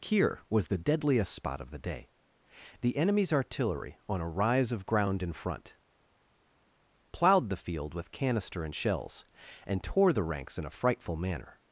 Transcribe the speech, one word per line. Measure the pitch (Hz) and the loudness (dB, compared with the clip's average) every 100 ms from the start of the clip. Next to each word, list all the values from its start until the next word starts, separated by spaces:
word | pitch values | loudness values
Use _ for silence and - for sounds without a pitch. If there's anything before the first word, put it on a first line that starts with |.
Here | - 214 127 - - | 2 2 2 0 0
was | 110 92 | 0 2
the | 90 | 0
deadliest | 85 156 147 127 98 | 2 2 4 2 2
spot | - 73 67 | -2 -4 -6
of | 64 | -8
the | 73 | -8
day. | 85 69 - _ _ _ _ - - - | -6 -8 -12 _ _ _ _ -20 -20 -2
The | 123 139 | -2 2
enemy's | 175 202 190 | 2 2 2
artillery, | 151 127 - 117 76 55 - - | 2 0 -2 0 -2 -6 -12 -4
on | 95 | -2
a | 82 | 0
rise | 82 107 131 117 | 2 2 2 0
of | 113 | -2
ground | 95 107 101 95 | 0 2 2 0
in | 87 | -2
front, | 80 92 69 - - _ _ _ _ _ _ _ _ _ _ _ _ _ | -4 -6 -6 -10 -20 _ _ _ _ _ _ _ _ _ _ _ _ _
plowed | - 175 196 113 | 2 4 4 2
the | 92 | -4
field | - 82 76 | -4 -4 -4
with | 82 - | -6 -8
canister | - 135 117 - 90 | -4 0 0 -2 -6
and | 80 | -6
shells, | 73 110 85 50 - - - - - | -2 0 0 -4 -10 -14 -20 -20 -18
and | - 95 | -4 -4
tore | - - 190 | 0 4 4
the | 120 | 4
ranks | 80 73 65 - | 0 -4 -6 -6
in | |
a | 73 | -6
frightful | - 123 120 - | -2 -2 -2 -4
manner. | 80 90 78 - - _ | -4 -2 -4 -8 -20 _